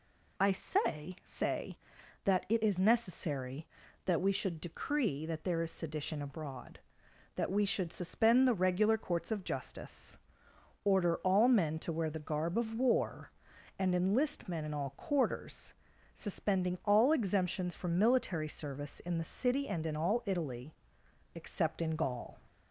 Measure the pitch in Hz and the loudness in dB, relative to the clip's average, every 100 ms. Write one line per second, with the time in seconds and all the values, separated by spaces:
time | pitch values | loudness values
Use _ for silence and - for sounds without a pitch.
0 | _ _ _ _ 196 190 - 403 - 151 | _ _ _ _ 0 0 0 2 2 -2
1 | 151 180 - - 147 131 - - - - | -8 -10 -14 -4 -2 -2 -6 -12 -16 -20
2 | - - - 185 - 226 220 175 196 240 | -20 -4 0 0 2 2 2 2 4 4
3 | - - 165 139 127 135 - - - - | 0 -6 -4 -2 -4 -8 -10 -18 -20 -6
4 | - 160 190 190 190 160 160 - - 294 | 0 2 2 0 -2 -4 -8 -8 -2 2
5 | 233 139 160 165 190 165 165 - 151 151 | 2 0 -4 -4 -2 0 -2 -4 -6 -4
6 | - 151 143 160 151 131 - - _ _ | -4 -4 -6 -6 -6 -8 -10 -16 _ _
7 | - - - - 175 202 202 - 170 - | -20 -20 -10 -2 0 2 2 0 -2 -4
8 | 175 - 226 240 262 190 185 180 214 220 | -8 2 4 6 4 4 2 4 2 2
9 | - 170 - 208 175 131 - - - - | 0 -2 0 -6 -2 -4 -4 -10 -10 -10
10 | - - _ _ - - - _ 202 190 | -12 -14 _ _ -20 -20 -20 _ 2 4
11 | 175 - 185 190 247 233 156 156 - 160 | 4 2 2 4 6 4 4 -2 -2 -2
12 | 160 151 151 151 165 190 220 226 254 170 | -2 -2 -2 -2 0 0 -2 2 4 4
13 | 110 135 147 _ - - - - 185 180 | 2 -4 -14 _ -20 -20 -20 -2 2 4
14 | 185 214 302 - - 170 151 147 139 - | 4 2 2 -2 -6 -4 -2 -4 -4 -6
15 | - 285 202 87 - - - - _ - | -2 2 2 0 -6 -10 -12 -16 _ -20
16 | - - 208 - - 190 180 180 - 208 | -20 -8 -6 -2 0 0 0 -2 2 4
17 | 262 311 202 196 185 - 180 - 175 170 | 4 2 2 0 0 -2 -4 -4 -2 4
18 | 220 254 - 165 151 - 147 139 143 - | 4 4 0 -4 -4 -6 -6 -6 -6 -8
19 | 175 165 165 - 247 269 277 170 156 151 | -4 -2 -2 -2 0 0 -2 -2 -2 0
20 | 170 240 - 180 151 120 135 - _ _ | 0 0 0 -2 -2 -6 -10 -16 _ _
21 | _ _ _ 170 - - 165 - 160 156 | _ _ _ -12 -10 0 0 0 -2 0
22 | 143 123 - - - _ _ | -2 -2 -8 -14 -20 _ _